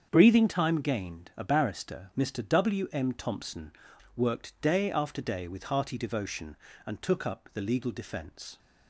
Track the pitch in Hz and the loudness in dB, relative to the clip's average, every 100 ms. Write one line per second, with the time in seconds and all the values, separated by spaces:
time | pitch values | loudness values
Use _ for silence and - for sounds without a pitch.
0 | _ 160 220 226 226 - 160 160 135 120 | _ 8 10 10 4 4 2 2 0 -2
1 | 90 85 87 - 101 147 123 90 - 76 | -4 -10 -14 -12 0 2 2 -4 -10 -12
2 | 95 - 131 - 101 165 196 196 190 147 | -8 -4 -2 -4 2 2 2 -2 -4 -2
3 | 131 120 - 95 - 87 76 - - - | -2 -2 -6 -6 -8 -12 -14 -18 -20 -20
4 | - - 120 113 - _ 151 185 202 156 | -16 -2 0 0 -10 _ 0 2 0 -2
5 | 147 - - 95 87 92 - 139 131 120 | -2 -4 -4 -4 -6 -8 -2 -2 -2 -4
6 | 117 110 101 - 78 - - - - 104 | -2 -2 -4 -8 -10 -14 -20 -16 -10 -8
7 | - 92 117 95 - 110 101 123 120 107 | -2 0 -2 -6 -8 -6 -2 -2 -2 -8
8 | - 98 80 - - - _ _ | -8 -10 -10 -16 -18 -18 _ _